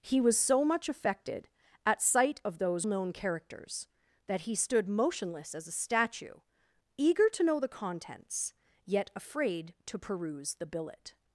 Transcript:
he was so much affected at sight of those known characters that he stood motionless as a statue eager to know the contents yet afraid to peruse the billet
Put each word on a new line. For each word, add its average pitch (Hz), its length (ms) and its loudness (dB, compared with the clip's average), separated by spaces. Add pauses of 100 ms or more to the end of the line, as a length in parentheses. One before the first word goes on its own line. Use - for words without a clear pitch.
he 262 180 2
was 233 180 6
so 269 280 4
much 330 240 0
affected - 600 -4 (360)
at 214 160 4
sight 262 420 4
of 175 140 -6
those 175 300 0
known 190 260 0
characters - 760 -6 (400)
that 185 140 -2
he 226 140 -4
stood 214 320 2
motionless 202 680 -2
as 165 140 -10
a 165 40 -12
statue - 640 -2 (640)
eager 349 320 6
to - 140 0
know 302 160 4
the 262 80 -2
contents - 840 -8 (320)
yet 202 300 -2
afraid 180 580 -4 (120)
to - 120 -8
peruse 160 580 -6
the 170 100 -8
billet - 500 -8 (180)